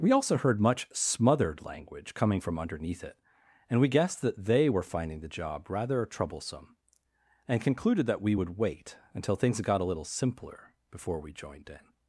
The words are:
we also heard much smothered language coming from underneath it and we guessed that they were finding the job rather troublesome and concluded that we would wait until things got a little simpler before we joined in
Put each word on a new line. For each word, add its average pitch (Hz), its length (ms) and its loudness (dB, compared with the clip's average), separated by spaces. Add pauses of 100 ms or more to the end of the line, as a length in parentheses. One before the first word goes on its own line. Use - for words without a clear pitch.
we 185 100 6
also 262 240 4
heard 120 240 4
much 117 320 2
smothered 113 680 2
language 73 540 -14
coming 101 260 2
from 85 180 -4
underneath 80 460 -6
it 73 140 -16 (520)
and 120 120 4
we 139 80 4
guessed 156 320 2
that 104 240 -2
they 135 240 6
were 95 160 2
finding 78 380 -4
the 80 60 -12
job 78 400 -8
rather 117 380 -2
troublesome 80 680 -8 (720)
and 117 120 2
concluded 151 460 2
that 98 160 0
we 104 140 2
would 90 240 -2
wait 101 400 -4 (160)
until 98 240 -2
things 113 240 0
got 101 180 2
a 92 60 0
little 85 180 -2
simpler - 720 -6 (160)
before 82 300 -6
we 76 100 -14
joined 71 380 -16
in - 260 -20 (140)